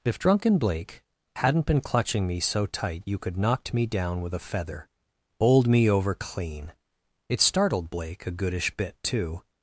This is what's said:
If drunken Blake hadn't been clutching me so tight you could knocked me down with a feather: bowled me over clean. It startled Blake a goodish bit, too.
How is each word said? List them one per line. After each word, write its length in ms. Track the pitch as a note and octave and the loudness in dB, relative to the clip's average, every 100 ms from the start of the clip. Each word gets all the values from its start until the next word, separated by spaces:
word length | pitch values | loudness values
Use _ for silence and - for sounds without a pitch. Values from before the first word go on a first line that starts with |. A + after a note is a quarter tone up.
If 140 | A#2+ - | -2 0
drunken 400 | F#3 G3+ A3+ F#3+ | 2 4 4 4
Blake 460 | A2 D#2+ - - _ _ _ | 2 -2 -6 -16 _ _ _
hadn't 320 | - C3+ D#3+ D#3 | -2 2 2 2
been 140 | D3 | 0
clutching 440 | - B2 A2 A2 | 2 0 0 -2
me 140 | F#2 F2 | -2 -2
so 280 | - G#2+ G2+ | -2 -2 -4
tight 360 | - G2 E2 | -4 -6 -6
you 140 | G2 G2+ | -6 -6
could 180 | G#2 F2+ | -4 -2
knocked 360 | G#2 B2+ - | 0 0 -2
me 120 | A#2+ | -2
down 360 | A#2 G2 F2+ F2+ | -2 -2 -2 -4
with 120 | F2 | -4
a 60 | F2 | -6
feather: 480 | - G2 E2+ D#2+ - _ _ _ _ _ | -6 -6 -6 -10 -14 _ _ _ _ _
bowled 280 | A2+ C3 A#2 | 6 6 6
me 240 | A#2+ A2+ | 6 6
over 240 | G2+ G2 | 4 0
clean. 560 | F#2+ - - E2 D2+ D2+ - _ _ _ _ _ | -4 -6 -6 -6 -8 -12 -16 _ _ _ _ _
It 120 | A#2+ | 0
startled 500 | - F#3 G3+ G#2 E2 | 2 2 2 0 -4
Blake 340 | F2 D#2+ F2 | -8 -8 -8
a 60 | - | -8
goodish 400 | F2+ F#2+ F2 - - | -4 -2 -2 -4 -4
bit, 180 | F2+ _ | -6 _
too. 400 | - A#2+ E2 E2+ _ _ | -4 -2 -2 -6 _ _